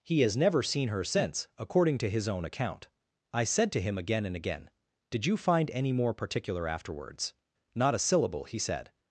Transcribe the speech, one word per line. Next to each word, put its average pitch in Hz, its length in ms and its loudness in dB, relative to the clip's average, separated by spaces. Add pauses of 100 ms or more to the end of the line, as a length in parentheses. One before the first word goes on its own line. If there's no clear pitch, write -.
He 160 180 2
has 107 160 4
never 160 260 4
seen 135 260 -2
her 101 140 -2
since, - 440 -2 (100)
according 165 420 2
to 113 100 0
his 104 180 0
own 92 180 -2
account. 92 420 -6 (460)
I 117 100 0
said 208 300 0
to 104 80 0
him 101 160 -2
again 104 280 0
and 92 100 -4
again, 82 340 -6 (400)
"Did 113 160 -2
you 202 120 2
find 165 340 2
any 135 200 0
more 120 220 2
particular 90 540 -4
afterwards?" 78 680 -6 (420)
"Not 127 200 4
a 107 40 0
syllable," 92 460 2
he 113 140 -8
said. 65 320 -4 (180)